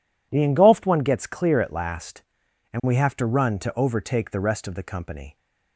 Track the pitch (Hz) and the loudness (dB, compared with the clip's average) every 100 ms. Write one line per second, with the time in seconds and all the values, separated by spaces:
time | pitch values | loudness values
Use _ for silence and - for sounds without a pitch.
0 | _ _ _ 139 147 139 208 226 190 165 | _ _ _ 0 2 6 8 6 2 2
1 | 135 127 - - 175 139 98 82 85 82 | 2 -2 -4 -2 2 2 0 -4 -6 -6
2 | - - _ _ _ _ _ 117 127 123 | -12 -20 _ _ _ _ _ -4 0 2
3 | 139 - 120 131 127 101 - - 135 113 | 0 0 -2 0 0 -2 -6 -2 -2 -2
4 | - 120 104 101 104 107 - 90 - 92 | -2 -4 -2 -2 -2 -2 -6 -10 -8 -10
5 | 85 73 69 _ _ _ _ | -8 -12 -14 _ _ _ _